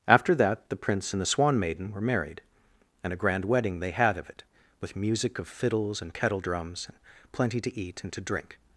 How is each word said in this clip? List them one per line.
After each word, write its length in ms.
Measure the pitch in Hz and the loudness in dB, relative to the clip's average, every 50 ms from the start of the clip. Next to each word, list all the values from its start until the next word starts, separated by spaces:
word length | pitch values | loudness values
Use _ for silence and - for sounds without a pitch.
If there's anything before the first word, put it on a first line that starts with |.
| _ | _
After 280 | - 113 127 - - 175 | 8 6 8 8 4 4
that 340 | 135 113 98 113 - _ _ | 4 4 4 2 -2 _ _
the 60 | - | -8
prince 380 | - - - 104 98 - - | -4 0 0 0 0 -2 -2
and 100 | - 98 | -2 -2
the 40 | 92 | 0
Swan 340 | - - - 143 147 139 113 | 0 2 2 4 4 4 2
Maiden 320 | 92 82 80 80 92 101 | 0 0 -2 -4 -6 -8
were 100 | 104 98 | -6 -2
married, 400 | 107 120 127 98 76 71 - - _ _ _ _ _ _ _ _ _ _ _ _ - | -2 0 0 0 -2 -4 -10 -16 _ _ _ _ _ _ _ _ _ _ _ _ -6
and 100 | 92 90 | -6 -4
a 40 | |
grand 280 | 87 104 98 92 95 92 | 0 0 2 2 2 0
wedding 340 | 101 123 123 113 101 90 85 | 2 2 2 2 0 -2 -2
they 120 | 90 92 | -4 -4
had 260 | 87 123 120 110 95 | 2 4 2 4 2
of 120 | 87 - - | 0 -8 -12
it, 140 | - - - _ _ _ _ _ _ _ | -18 -20 -20 _ _ _ _ _ _ _
with 160 | - - - | -12 -10 -6
music 440 | 98 101 107 113 107 - 117 - - | -2 0 0 0 0 0 -2 -4 -4
of 80 | 85 | -10
fiddles 540 | - - - - 120 117 110 104 104 104 - | -10 -6 -2 0 0 2 0 0 -2 -4 -6
and 140 | 87 82 - | -8 -10 -6
kettle 260 | - - 110 104 98 | -2 0 0 0 0
drums, 460 | 92 92 87 85 82 85 87 - - - | -2 -2 -2 -2 -4 -6 -10 -12 -14 -14
and 80 | - _ _ - - - - _ | -16 _ _ -20 -20 -20 -20 _
plenty 280 | - - 131 120 117 120 | -2 0 0 0 0 -2
to 180 | - 120 - 110 | -4 -4 -6 -6
eat 240 | 95 90 - - - | -8 -8 -8 -10 -10
and 80 | 92 | -10
to 80 | - - | -10 -10
drink. 380 | 95 - 104 80 - - - _ _ _ _ | -6 -4 -4 -4 -4 -10 -20 _ _ _ _